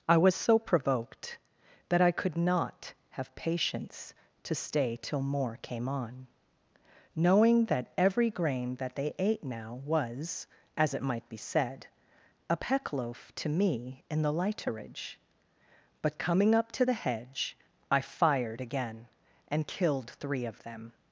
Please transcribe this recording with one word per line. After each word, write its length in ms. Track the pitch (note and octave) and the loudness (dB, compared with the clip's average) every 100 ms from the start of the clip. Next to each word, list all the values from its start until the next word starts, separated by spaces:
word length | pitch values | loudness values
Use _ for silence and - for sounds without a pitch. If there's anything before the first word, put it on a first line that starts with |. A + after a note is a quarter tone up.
| - | 6
I 100 | E3 | 6
was 180 | F#3 | 6
so 220 | - - A3 | 4 2 2
provoked, 760 | - D#3+ C#3 B2+ A#2 - - - _ _ _ _ _ | 4 0 2 -2 -4 -12 -14 -14 _ _ _ _ _
that 120 | F3 | 4
I 100 | F3+ | 4
could 260 | E3+ F3+ D#3+ | 2 -2 0
not 560 | F3 F3+ A#2 _ - - _ | 2 2 0 _ -18 -18 _
have 240 | - C3 | -10 -10
patience 760 | - E3 E3+ - A#2 - - - - _ _ | -6 -4 -2 -2 -4 -8 -12 -16 -20 _ _
to 120 | - | -6
stay 420 | D#3 - D3 B2+ A#2 | -6 -2 -2 0 -4
till 200 | - C#3+ | -4 -2
more 380 | C3+ C#3 B2 A2+ | -2 0 -2 -4
came 260 | - A#2+ B2 | -8 -6 -4
on, 400 | C#3 A#2 B2+ B2+ _ _ _ _ _ _ - _ | -4 -6 -10 -18 _ _ _ _ _ _ -20 _
knowing 500 | - F3 G3 A3+ A#3 | 0 4 6 6 6
that 260 | A3+ C3+ B2 - | 4 0 -2 2
every 320 | F#3+ G3 A#3 | 2 4 0
grain 460 | G#3+ D#3+ C3 B2 B2+ | 2 0 0 -4 -4
that 180 | B2+ | -6
they 180 | - D3 - | -4 -4 0
ate 240 | G3+ A3 | 0 0
now 360 | C3+ A2+ A2 B2+ | -4 -6 -8 -10
was, 640 | C#3 D#3+ A#2 B2 E3 - - _ _ - | -2 0 0 -6 -8 -10 -14 _ _ -2
as 160 | D3+ | 0
it 80 | C3+ | 0
might 260 | C3+ A#2 _ | -2 -4 _
be 80 | A2 | -14
said, 520 | - D#3+ B2 C3+ - _ _ _ _ _ - | -2 0 0 -6 -16 _ _ _ _ _ -4
a 80 | |
peck 380 | E3+ - C4+ - | -4 0 -2 0
loaf 400 | C#3 A#2+ A#2+ - - | -4 -4 -8 -14 -6
to 120 | D#3 | -2
me 560 | D#3 G3+ A#2+ B2 C3 _ | 0 0 0 -6 -12 _
in 120 | D#3 | 0
the 100 | D3+ | 0
lighterage; 840 | D#3 F#3+ G#3+ - A2 - - - - _ _ _ _ _ _ _ _ | 0 -2 -2 -6 -6 -10 -12 -14 -14 _ _ _ _ _ _ _ _
but 160 | D3 - | -4 -2
coming 360 | - F3 G#3 | 0 4 6
up 160 | A3+ A3+ | 4 2
to 140 | - B3 | 0 0
the 80 | |
hedge, 640 | A3+ C#3+ A2+ B2 - - - _ _ _ | 2 -2 -4 -6 -8 -8 -8 _ _ _
I 100 | C#3 | 0
fired 600 | - - D#3+ C3+ A#2 A#2 | 0 2 4 4 0 -6
again, 480 | B2 C#3 A2+ A2+ A2+ _ _ _ _ | -4 -4 -4 -8 -16 _ _ _ _
and 180 | D#3 D3+ | -2 -2
killed 460 | - F3 C#3 A2+ | 0 0 0 -4
three 340 | - C#3 C#3 A#2+ | -10 -4 -4 -4
of 160 | G#2+ | -8
them. 300 | A#2 A2+ A2+ _ _ | -14 -12 -14 _ _